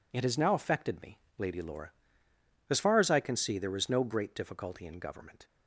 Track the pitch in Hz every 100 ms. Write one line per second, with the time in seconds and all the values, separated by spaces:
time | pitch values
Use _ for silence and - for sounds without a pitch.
0 | _ 123 127 120 165 190 - 156 - 82
1 | 69 98 _ - 95 85 82 76 76 _
2 | _ _ _ _ _ _ _ 139 202 220
3 | 180 151 - 120 - 101 95 98 101 127
4 | 123 110 101 - 95 92 92 90 85 85
5 | 82 - - - - _